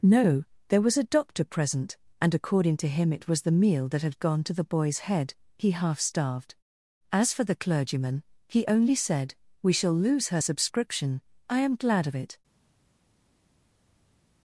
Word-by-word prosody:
No, 190 - +6 0.2
there 200 +1 +5
was 235 +5 +3
a 280 - +3
doctor 290 - 0
present, 145 -6 -3 0.2
and 170 0 +3
according 165 -1 +1
to 160 0 -2
him 160 +2 +1
it 150 - -10
was 165 -4 0
the 165 - +1
meal 170 -7 +4
that 150 +1 -2
had 155 -3 -4
gone 155 -2 0
to 185 - -3
the 175 - -2
boy's 155 -3 -1
head; 165 -9 -3 0.2
he 210 -2 +2
half 175 -5 -2
starved. 130 -6 -2 0.6
As 215 +6 +3
for 255 - -1
the 195 -6 -1
clergyman, 140 -4 -2 0.2
he 230 -1 +1
only 230 +5 +4
said: 145 - -1 0.3
"We 185 -3 +3
shall 175 0 +2
lose 230 +10 +2
her 170 -3 0
subscription; 150 - -1 0.3
I 250 - +1
am 270 -1 +1
glad 220 - +1
of 140 -1 -4
it." 130 -1 -8
170 Hz, 170 wpm, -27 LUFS, 145-210 Hz, 0.6 s, No